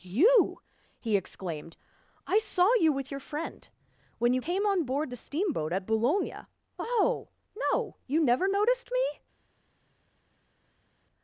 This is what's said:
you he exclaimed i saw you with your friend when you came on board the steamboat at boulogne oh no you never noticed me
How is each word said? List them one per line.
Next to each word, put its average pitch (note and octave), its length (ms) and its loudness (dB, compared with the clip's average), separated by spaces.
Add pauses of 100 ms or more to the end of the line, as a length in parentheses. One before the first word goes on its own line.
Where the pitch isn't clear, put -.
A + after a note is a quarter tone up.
you C#4+ 580 2 (380)
he A3 160 0
exclaimed D#3+ 640 -4 (480)
i F#4 140 0
saw F#4+ 400 2
you D#4+ 120 4
with C4+ 200 -4
your C#4 80 -6
friend C#4+ 500 -8 (480)
when A#3+ 160 2
you B3+ 80 0
came F4+ 300 0
on F#4+ 180 0
board C4+ 260 -2
the B3+ 60 -6
steamboat A3+ 560 -2
at F#3+ 160 -2
boulogne A3 600 -2 (300)
oh F4+ 520 0 (420)
no E3+ 240 -2 (100)
you C#4+ 140 0
never C#4+ 300 2
noticed G#4 420 0
me C5 300 -2 (2000)